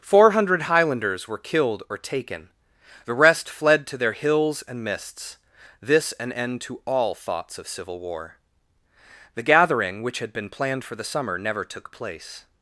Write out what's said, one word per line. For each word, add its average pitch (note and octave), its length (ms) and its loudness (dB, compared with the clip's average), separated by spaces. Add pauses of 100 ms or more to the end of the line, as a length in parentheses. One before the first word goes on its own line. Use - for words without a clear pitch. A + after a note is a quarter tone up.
Four G#3 300 8
hundred F#3 320 2
Highlanders C#3 640 2
were A2 100 -8
killed B2 500 -2
or G2+ 100 -6
taken. G2 520 -8 (540)
The A#2 100 -4
rest D#3 360 6
fled D3+ 380 2
to C3 100 -10
their A#2 140 0
hills D3+ 500 0
and B2 220 -10
mists, - 540 -10 (420)
This D3 320 2
an B2 200 -6
end B2 300 -4
to - 220 -12
all A#2+ 320 0
thoughts - 420 -8
of F2 80 -14
civil F2+ 320 -10
war. E2+ 380 -8 (1000)
The A#2 80 -8
gathering A#2 600 4
which A#2+ 160 -4
had A2 120 -8
been G#2 180 -8
planned C3+ 340 -4
for - 120 -12
the G#2+ 80 -10
summer A2+ 340 -4
never G#2 280 -4
took - 260 -16
place. - 540 -12 (160)